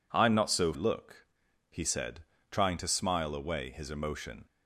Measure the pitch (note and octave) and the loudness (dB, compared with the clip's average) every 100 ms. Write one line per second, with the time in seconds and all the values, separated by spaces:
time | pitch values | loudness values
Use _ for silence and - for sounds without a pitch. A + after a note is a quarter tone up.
0 | _ F2 A2+ A2 G#2 - E2+ C#2+ G#2+ - | _ 4 6 6 2 2 2 2 0 -2
1 | - - _ _ _ _ _ - D#2+ - | -8 -20 _ _ _ _ _ -4 -2 -2
2 | B1 - - _ _ - G2 E2+ F2+ - | -4 -8 -20 _ _ 0 2 2 -2 0
3 | F#2+ F2 D2+ D2 D2 D#2+ B1+ - C#2+ D2 | 2 0 0 -4 -4 -4 -4 -8 -8 -4
4 | D2+ C#2+ - A1+ - _ | -4 -4 -8 -14 -18 _